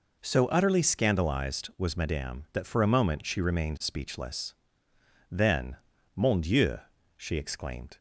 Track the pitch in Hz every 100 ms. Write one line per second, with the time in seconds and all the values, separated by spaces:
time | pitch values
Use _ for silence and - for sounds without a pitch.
0 | _ _ - 139 123 175 196 185 - -
1 | 110 98 82 67 67 - - - 90 82
2 | 78 76 65 64 76 95 90 120 104 127
3 | 101 76 - - 87 85 78 73 - 76
4 | 67 - 62 - - _ _ _ _ _
5 | _ _ _ 92 107 76 64 64 _ _
6 | _ - 127 95 80 123 90 55 - _
7 | _ _ - 80 71 - 69 60 60 -